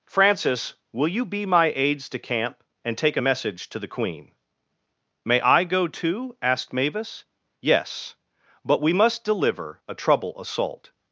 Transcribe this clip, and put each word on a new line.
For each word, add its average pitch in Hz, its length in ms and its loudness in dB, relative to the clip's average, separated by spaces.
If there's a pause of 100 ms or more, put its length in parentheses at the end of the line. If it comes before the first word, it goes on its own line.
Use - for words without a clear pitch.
Francis, - 680 2 (160)
will 135 160 0
you 214 180 -2
be 202 200 -6
my 170 300 4
aides 139 340 -2
de 123 100 -8
camp 120 440 -4 (200)
and 117 140 -4
take 156 180 0
a 135 60 0
message 120 520 -2
to - 80 -8
the 101 100 -6
Queen?" 82 440 -6 (920)
"May 120 160 2
I 139 240 4
go, 180 240 0
too?" 208 520 -4
asked 127 320 -2
Mavis. 151 520 -4 (360)
"Yes. - 540 0 (500)
But - 160 2
we 156 120 4
must 214 320 4
deliver 107 640 0
a 101 60 -8
trouble 117 460 0
assault. - 500 -4 (220)